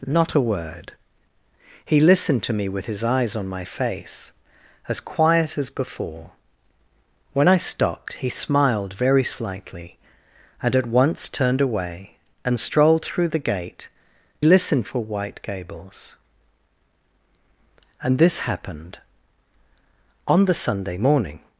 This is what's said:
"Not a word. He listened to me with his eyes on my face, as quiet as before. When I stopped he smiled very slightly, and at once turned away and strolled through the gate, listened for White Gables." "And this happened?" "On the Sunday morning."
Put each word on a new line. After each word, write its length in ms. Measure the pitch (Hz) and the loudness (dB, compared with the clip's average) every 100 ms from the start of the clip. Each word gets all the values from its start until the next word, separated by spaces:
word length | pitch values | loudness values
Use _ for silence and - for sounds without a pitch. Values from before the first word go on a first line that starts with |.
"Not 280 | 127 160 165 | 0 0 2
a 80 | 151 | 2
word. 520 | 120 95 80 82 - - _ _ _ _ _ _ _ - | 2 -2 -4 -12 -18 -20 _ _ _ _ _ _ _ -20
He 140 | - 151 | 0 4
listened 420 | 156 185 - 127 | 6 6 4 0
to 100 | - | 0
me 140 | 107 98 | -2 -2
with 160 | 98 | -4
his 180 | 95 101 | -6 -4
eyes 320 | 113 131 117 | 0 0 0
on 120 | 107 95 | -2 -4
my 180 | 92 | -6
face, 640 | 90 - 123 90 87 - - _ _ _ _ _ - | -10 -4 -4 -4 -10 -14 -14 _ _ _ _ _ -8
as 120 | 113 | -8
quiet 580 | - - 160 165 156 - | -6 2 4 4 0 -4
as 120 | 135 | -6
before. 640 | - 127 - 92 80 - _ _ _ _ _ _ _ _ _ _ | -6 -8 -6 -8 -8 -16 _ _ _ _ _ _ _ _ _ _
When 140 | 139 156 | 2 4
I 100 | 185 | 4
stopped 560 | - - 98 - - | 2 0 -2 -2 -12
he 160 | - 127 | -6 -6
smiled 680 | - - 143 139 110 98 | -4 0 2 4 2 -4
very 280 | 98 127 135 | -2 2 2
slightly, 760 | 127 - 110 95 - 87 85 _ _ _ _ _ _ _ | 2 -4 -6 -8 -12 -14 -14 _ _ _ _ _ _ _
and 140 | 123 | 0
at 120 | 131 120 | 0 2
once 420 | 120 143 165 - | 4 4 0 -6
turned 320 | - 127 131 | 0 0 2
away 560 | 139 107 87 87 98 _ _ _ | 0 0 -4 -8 -14 _ _ _
and 160 | 127 123 | -4 -2
strolled 460 | - 151 151 160 | 0 4 4 4
through 240 | - - 170 | 0 -4 -2
the 100 | 156 | -2
gate, 500 | 127 95 87 - - _ _ _ _ _ | -2 -4 -6 -12 -20 _ _ _ _ _
listened 420 | 156 185 - 139 | 4 4 4 -2
for 200 | 107 127 | 0 -6
White 380 | 110 104 101 - | -4 -4 -6 -8
Gables." 720 | - 98 87 82 95 - - - _ _ _ _ _ _ _ _ _ _ _ _ _ _ _ _ _ _ | -8 -8 -8 -12 -14 -16 -16 -18 _ _ _ _ _ _ _ _ _ _ _ _ _ _ _ _ _ _
"And 160 | 135 131 | 0 4
this 220 | 175 - | 4 4
happened?" 580 | - 95 - 78 82 - _ _ _ _ _ _ _ _ _ _ _ _ - | -4 -6 -6 -12 -12 -18 _ _ _ _ _ _ _ _ _ _ _ _ 2
"On 160 | 170 | 4
the 100 | 190 | 4
Sunday 440 | 170 - 98 95 90 | 2 0 -2 -4 0
morning." 420 | 123 147 85 76 _ | 2 2 0 -8 _